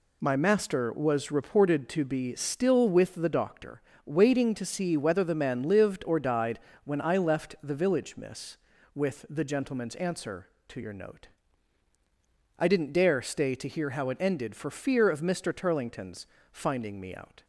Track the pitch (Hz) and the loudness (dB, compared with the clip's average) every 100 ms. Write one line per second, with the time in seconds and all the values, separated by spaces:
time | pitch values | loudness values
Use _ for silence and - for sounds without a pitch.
0 | _ _ 147 135 175 202 - 139 120 - | _ _ 0 2 2 2 0 -2 -2 0
1 | 151 143 143 147 - 214 196 156 127 160 | 0 0 0 -4 2 4 6 4 0 -4
2 | 131 135 127 - - - 254 247 240 175 | -2 -2 -4 -4 -6 0 4 6 6 4
3 | 180 - 165 143 104 - - 117 _ - | 2 0 0 0 -2 -8 -16 -18 _ -20
4 | - 147 226 254 233 214 185 - 185 156 | -2 6 6 6 2 0 -6 -2 0 2
5 | 151 175 170 160 139 123 143 208 214 185 | 2 2 0 0 0 0 2 4 4 0
6 | - 165 139 117 113 110 - - - 143 | -2 0 0 0 -2 -4 -12 -18 -6 -4
7 | 156 190 170 156 - - 143 143 190 160 | 0 0 2 0 -2 -14 -8 -2 0 0
8 | 98 - 110 113 - - _ _ _ 143 | -4 -14 -14 -14 -16 -18 _ _ _ -4
9 | 143 - - 151 143 143 135 135 117 - | -4 -4 -10 -6 -4 -4 -4 -6 -8 -6
10 | 180 165 117 92 - _ _ 135 110 101 | -6 -6 -8 -10 -12 _ _ -12 -10 -10
11 | - - - _ _ _ _ _ _ _ | -14 -16 -20 _ _ _ _ _ _ _
12 | _ _ _ _ _ _ 170 190 139 156 | _ _ _ _ _ _ 2 2 2 2
13 | 180 135 - - 139 123 139 - 147 131 | 4 2 -2 -2 -2 -2 -6 -4 -4 -4
14 | 131 127 185 170 113 98 147 - - 247 | -4 -2 -2 -2 -4 -6 -10 -6 0 4
15 | 208 151 170 180 180 - 185 156 120 - | 4 2 -2 -2 -2 -2 -2 -2 -4 -8
16 | 92 87 - _ _ - 160 131 110 101 | -12 -14 -18 _ _ -4 -2 -2 -4 -8
17 | 92 - - - | -10 -12 -16 -20